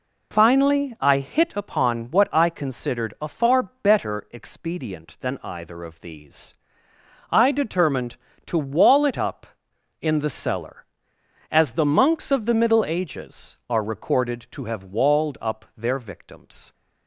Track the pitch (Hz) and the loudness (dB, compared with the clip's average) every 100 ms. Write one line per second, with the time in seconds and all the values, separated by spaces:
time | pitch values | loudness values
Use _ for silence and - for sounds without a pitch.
0 | _ _ _ - 226 269 277 285 277 226 | _ _ _ 4 6 6 4 2 -2 0
1 | 139 139 135 - 330 208 - 160 127 117 | 2 2 0 0 0 -2 -4 0 2 0
2 | 117 170 202 151 170 170 139 - 143 120 | 0 0 2 2 2 0 -6 -4 -4 -2
3 | 113 - 151 - 233 254 202 _ 202 214 | -4 -6 -12 0 2 2 0 _ 2 2
4 | 110 104 - 120 - - 165 175 123 85 | 0 -6 -8 -16 -14 -10 -8 -6 -6 -8
5 | 80 - 127 139 101 87 85 85 85 80 | -12 -6 -6 -4 -8 -8 -8 -10 -12 -12
6 | 90 78 73 - - _ _ _ _ _ | -14 -14 -16 -20 -20 _ _ _ _ _
7 | _ _ _ 180 254 269 254 185 160 135 | _ _ _ 0 2 0 -2 0 2 0
8 | 123 - _ _ - 170 135 143 214 285 | -4 -10 _ _ -4 -4 -2 4 6 6
9 | 294 135 104 - - _ _ _ _ _ | 2 0 -4 -4 -20 _ _ _ _ _
10 | 160 156 143 - - 95 78 - _ _ | 0 0 0 -4 -2 -4 -6 -16 _ _
11 | _ _ _ _ _ 156 147 127 147 156 | _ _ _ _ _ 0 2 0 2 4
12 | 277 320 - 269 208 226 226 226 156 170 | 4 2 -2 -2 0 0 2 2 0 -4
13 | 180 98 71 - - - _ 117 104 107 | -6 -8 -12 -14 -18 -20 _ -2 -2 -6
14 | - 139 120 120 - - 110 110 95 101 | 0 0 0 -6 -10 -10 -6 -6 -4 0
15 | 139 147 156 - 113 107 - - 117 135 | 2 2 0 -4 -6 -6 -12 -6 -4 -4
16 | 110 - - 80 76 - - _ _ _ | -6 -14 -16 -20 _ -20 -20 _ _ _